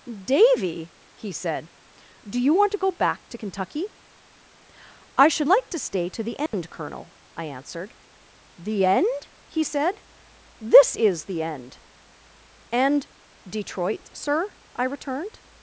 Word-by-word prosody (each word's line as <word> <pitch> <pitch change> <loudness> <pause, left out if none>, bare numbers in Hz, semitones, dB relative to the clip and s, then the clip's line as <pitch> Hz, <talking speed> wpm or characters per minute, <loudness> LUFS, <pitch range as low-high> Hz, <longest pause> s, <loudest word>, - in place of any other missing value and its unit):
"Davy," 215 - +3 0.2
he 210 - -9
said, - - -4 0.6
"do 245 +5 -3
you 270 +5 +4
want 410 +3 +4
to 415 - -2
go 385 -1 +1
back 360 - -1
to 235 - -11
Kentucky?" 210 - -6 1.3
"I 275 - +9
should 300 -1 +1
like 390 +10 +3
to 340 - -4
stay 180 - -3
to 225 - -6
the 235 - -6
end, 210 - -3
Colonel," 65 - -11 0.2
I 165 - -6
answered. 155 - -10 0.6
"The 200 +2 -1
end?" 405 - +2 0.2
he 320 - -2
said. 310 +6 -1 0.6
"This - - +8
is 190 -8 +1
the 170 -5 -4
end." 135 -6 -8 0.9
"And 270 +3 +2 0.4
Detroit, 200 -1 -4
sir?" 315 +8 -2 0.2
I 250 - -1
returned. 280 +7 -7
240 Hz, 135 wpm, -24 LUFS, -, 1.3 s, I